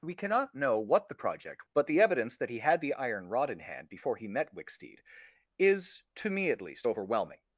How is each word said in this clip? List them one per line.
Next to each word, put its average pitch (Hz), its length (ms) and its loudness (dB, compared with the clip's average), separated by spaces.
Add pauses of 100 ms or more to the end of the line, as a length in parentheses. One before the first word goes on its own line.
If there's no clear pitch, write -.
We 175 120 -6
cannot 214 400 0
know 127 240 4
what 127 300 4
the 143 60 -8
project - 580 -6
but 143 140 4
the 156 140 4
evidence 143 360 4
that 123 120 -4
he 117 100 -6
had 160 220 4
the 139 120 -2
iron 110 340 -4
rod 127 220 0
in 95 100 -8
hand 76 280 -14
before 117 300 -4
he 110 100 -10
met 123 260 -4
Wicksteed - 460 -14 (580)
is 196 460 2 (120)
to - 140 -4
me 190 220 0
at 101 100 0
least 85 260 -6
overwhelming. 101 560 0 (160)